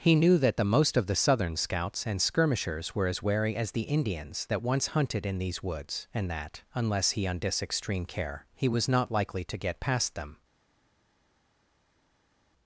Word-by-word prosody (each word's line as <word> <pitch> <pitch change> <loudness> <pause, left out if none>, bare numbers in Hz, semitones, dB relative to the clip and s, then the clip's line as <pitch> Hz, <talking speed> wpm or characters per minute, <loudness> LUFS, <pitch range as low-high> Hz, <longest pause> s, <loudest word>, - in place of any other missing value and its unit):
He 165 -2 +7
knew 170 +3 +7
that 130 -6 +3
the - - +3
most 130 +8 +4
of 120 - +3
the 100 - -1
Southern 100 - +3
scouts 90 +6 -2
and 100 -3 -2
skirmishers 95 - +1
were 100 - +1
as 90 -1 -2
wary 105 +1 0
as 115 -2 -3
the 115 - -1
Indians 105 - -2
that - - -2
once 130 +5 0
hunted 120 -9 0
in 95 -1 -3
these 90 -2 -4
woods, 80 -6 -6
and 95 -6 -2
that, 80 -1 -8
unless 105 -6 +2
he 105 - -2
undis 90 -2 -1
extreme 95 -4 -2
care, 75 -5 -7
he 130 - +1
was 120 -1 +1
not 125 -2 +2
likely 100 -4 -1
to - - -7
get - - -5
past - - 0
them. 75 +1 -10
100 Hz, 180 wpm, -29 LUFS, 90-125 Hz, -, He